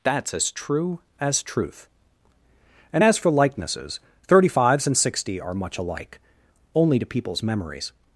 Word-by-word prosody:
That's - - -1
as - - 0
true 170 +4 -4 0.2
as 140 -1 +1
truth. - - -6 1.1
And - - +4
as 220 -1 +6
for 175 - +2
likenesses, 140 -3 -1 0.2
thirty 185 0 +7
fives 135 +1 +3
and 135 -3 +1
sixty 105 -8 +1
are 90 +1 -8
much 95 -1 -7
alike, 85 -2 -9 0.5
only 160 -5 +4
to 115 - -6
people's 120 -2 -5
memories." 95 -10 -5
135 Hz, 145 wpm, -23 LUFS, 100-160 Hz, 1.1 s, thirty